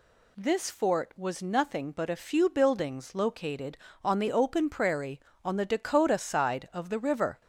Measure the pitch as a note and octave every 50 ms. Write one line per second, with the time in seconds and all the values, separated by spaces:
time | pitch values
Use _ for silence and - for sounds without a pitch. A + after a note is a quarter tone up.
0 | _ _ _ _ _ _ _ G3+ G3 C4+ F4 F#4 - - - - A3+ F#3 F3 E3
1 | - _ - - F#3 F#3 F3 - F#3 F3+ G3+ B3+ D4 - - D#3 C#3 D3+ D3 -
2 | D#3+ E3 E3+ - - - - D#4 F4 F#4 - C#4 C4+ C4+ C4 G3 D#3+ C#3 C3 C3
3 | B2+ - - F#3+ G3+ A3+ A3 - F3 D3+ C#3+ C#3 C3+ C#3+ D3+ - - - - _
4 | - G3 G3 G3+ G#3+ G#3+ - G#3+ C4 C4 - E4+ D#4 D4 - - A3+ F#3 E3 D3
5 | C#3 C3+ C#3 - _ _ _ _ _ F#3 F#3 G3+ G3+ G3 A3+ A3 - - - D4
6 | D#4+ D#4 A3 F#3 - - - D3+ C#3 B2 B2 - - - - F3+ E3+ F3+ G#3+ A3
7 | A3 C#4+ D4 A#3 F#3+ G#2 - _ _